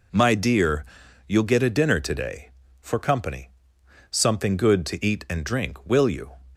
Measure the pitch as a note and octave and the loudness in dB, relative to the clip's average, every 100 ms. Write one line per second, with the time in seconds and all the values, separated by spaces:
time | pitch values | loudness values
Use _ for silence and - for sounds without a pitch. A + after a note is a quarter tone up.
0 | _ G2 A#2+ G#2+ A2 A#2 E2 D2+ - - | _ 2 4 4 2 2 2 0 -8 -20
1 | - - - G#2+ A2 A#2+ B2+ A2+ D#3 F2+ | -20 -20 0 0 2 2 2 0 2 0
2 | C#2 C#2 B1+ G1+ - _ _ _ - A2+ | -2 -6 -6 -10 -18 _ _ _ -6 -4
3 | - C3+ F#2+ B1+ B1+ _ _ _ _ - | 0 -2 -2 -10 -14 _ _ _ _ -20
4 | _ - B2 G#2 G#2+ F#2 A2+ G2 D#2+ - | _ 0 0 0 -2 2 4 4 0 -2
5 | G#2 G#2+ - E2 D2 B2+ G2 - - B2+ | -2 -2 -4 -6 -4 -4 -6 -10 0 2
6 | C3+ D2 - - - | 2 -2 -10 -18 -20